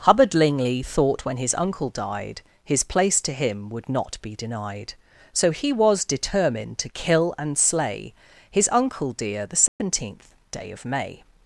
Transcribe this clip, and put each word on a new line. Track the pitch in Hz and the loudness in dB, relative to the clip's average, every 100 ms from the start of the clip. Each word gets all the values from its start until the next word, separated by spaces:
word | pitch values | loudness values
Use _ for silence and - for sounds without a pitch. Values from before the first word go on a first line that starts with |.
Hubbard | - 214 247 | 8 6 6
Lingley | 160 156 143 123 127 | 6 4 4 0 -2
thought | 131 - 139 - | -2 2 2 2
when | 131 127 | -4 -4
his | 131 - | -2 0
uncle | 180 190 131 | -2 -2 -6
died | 113 98 101 101 107 _ _ | -4 -6 -6 -8 -12 _ _
His | - 139 | -2 -2
place | - 190 196 - | 0 0 2 0
to | - | -4
him | 135 131 101 104 | -2 -2 -2 -8
would | 117 117 | -8 -4
not | 131 - - | -4 -4 -10
be | 110 | -12
denied; | 107 113 113 104 101 101 - _ _ - | -10 -8 -6 -8 -10 -14 -18 _ _ -8
So | - 180 | 2 2
he | 160 285 | 2 -2
was | 247 214 196 | 4 4 4
determined | - 139 - 202 165 113 110 113 | 0 -4 0 2 2 0 -6 -8
to | 127 | -8
kill | - - 165 170 - | -6 2 4 2 -2
and | 151 143 | -4 0
slay, | - 165 127 104 107 _ _ - _ | 2 2 -2 -4 -12 _ _ -20 _
His | 202 202 | 0 4
uncle | 240 262 - 139 | 2 0 -2 -4
dear | 117 110 104 101 | -2 -4 -4 -4
the | - | 2
seventeenth | - _ 190 - 110 - - _ _ | 2 _ -2 -2 -6 -10 -20 _ _
day | - 98 | -12 -10
of | 98 | -10
May. | 120 135 92 87 _ _ | -4 -4 -4 -10 _ _